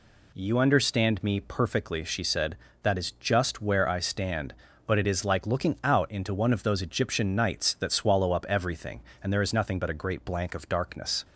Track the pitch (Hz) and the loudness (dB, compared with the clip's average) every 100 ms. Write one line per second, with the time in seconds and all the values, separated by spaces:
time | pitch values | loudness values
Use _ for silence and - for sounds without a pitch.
0 | _ - - - 98 117 135 139 - 117 | _ -20 -20 -8 0 4 6 6 4 2
1 | 113 107 104 98 - - 120 117 - 82 | 2 2 0 0 -2 -2 0 0 -2 -6
2 | 80 - 85 85 78 - - _ 107 92 | -4 -4 -2 0 -2 -4 -18 _ -2 0
3 | 85 - - 117 131 - 104 98 85 90 | -4 -8 2 2 2 -4 0 2 2 0
4 | - - 92 82 67 - - - - 107 | -4 -4 -2 -2 -6 -12 -20 -14 0 2
5 | 101 92 101 95 107 127 175 - 135 120 | 2 0 2 0 0 0 0 0 2 2
6 | 87 101 95 95 117 117 110 98 87 - | 0 -4 -4 0 0 2 0 0 -2 -4
7 | 123 - 101 98 113 - - - 85 - | -2 0 0 0 0 0 -4 -2 -2 0
8 | 107 98 92 87 - 101 90 82 69 53 | 4 4 4 0 0 -2 -2 -6 -10 -14
9 | - - 98 101 101 113 104 92 85 78 | -18 -10 -2 0 0 0 -2 -2 -4 -4
10 | - - - 87 87 80 - 87 87 - | -4 -6 -4 -4 -4 -8 -4 -4 -2 -8
11 | - - - | -6 -6 -6